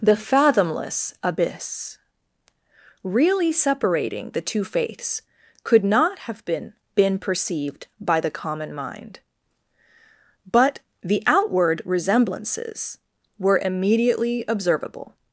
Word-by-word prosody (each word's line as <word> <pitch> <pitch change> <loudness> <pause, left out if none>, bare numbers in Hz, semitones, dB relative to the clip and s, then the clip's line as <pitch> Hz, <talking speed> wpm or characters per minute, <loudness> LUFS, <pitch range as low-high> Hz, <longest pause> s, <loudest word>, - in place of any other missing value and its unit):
The 210 0 +7
fathomless 215 - +2
abyss - - -3 1.0
really 325 - +3
separating 275 -4 0
the - - -3
two 215 -3 -2
faiths 470 - -3 0.4
could 225 -3 +5
not 315 - +3
have 225 -2 -10
been 165 +4 -5 0.2
been 195 -2 +3
perceived 170 -7 -3
by 170 -6 +1
the 160 - -2
common 155 0 -6
mind; - - -10 1.3
but 255 +7 +4 0.2
the 200 +3 0
outward 180 - +3
resemblances 215 - -1 0.4
were 195 -1 +3
immediately 230 +5 +1
observable. 195 -8 -2
210 Hz, 100 wpm, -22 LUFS, 185-255 Hz, 1.3 s, The